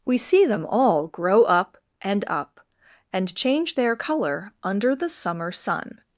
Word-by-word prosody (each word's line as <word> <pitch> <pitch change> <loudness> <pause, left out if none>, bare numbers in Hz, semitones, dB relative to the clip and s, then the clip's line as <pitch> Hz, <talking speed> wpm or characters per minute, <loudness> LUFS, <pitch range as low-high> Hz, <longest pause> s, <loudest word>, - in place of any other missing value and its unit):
We 250 0 +2
see 370 - +5
them - - -2
all 165 - +2
grow 180 +7 +3
up 180 -1 +1 0.2
and 200 +1 -2
up, - - -6 0.5
and 185 -1 -2
change 290 - +2
their 235 -4 +1
colour 205 - -4
under 205 +8 0
the 345 +5 -4
Summer 170 - -3
sun. - - -5
205 Hz, 155 wpm, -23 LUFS, 180-260 Hz, 0.5 s, see